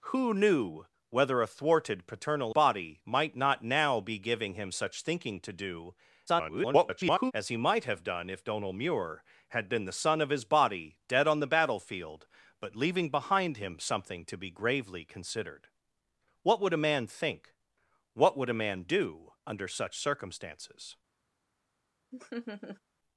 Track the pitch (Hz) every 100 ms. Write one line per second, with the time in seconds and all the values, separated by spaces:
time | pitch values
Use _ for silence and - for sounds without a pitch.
0 | - 262 247 202 208 156 98 78 - _
1 | _ 120 135 127 110 - 147 160 156 98
2 | - - - 151 117 131 143 104 82 78
3 | - 127 156 120 139 131 113 139 151 120
4 | 98 107 104 117 104 95 95 - 101 -
5 | - 170 127 95 - 90 98 85 85 _
6 | _ _ - 170 113 - 202 147 - -
7 | 180 202 262 110 104 117 139 220 131 95
8 | 90 87 90 95 - 107 98 95 151 135
9 | 85 78 _ - _ 120 98 117 95 -
10 | 160 156 147 143 113 151 127 92 78 _
11 | - 123 151 151 139 160 156 104 - 95
12 | 80 78 - - - _ 98 101 160 185
13 | 160 147 - 196 180 123 98 80 - 110
14 | - 90 82 95 95 87 113 139 101 90
15 | 73 98 85 113 87 71 _ _ _ _
16 | _ _ _ _ 185 220 196 160 151 147
17 | 113 - 156 92 - _ _ _ _ _
18 | _ 110 147 143 123 113 107 95 87 190
19 | 123 80 85 _ - 104 95 - 90 -
20 | 147 139 95 - 85 73 - - - -
21 | _ _ _ _ _ _ _ _ _ _
22 | _ 254 - 240 233 208 208 196 _ _
23 | _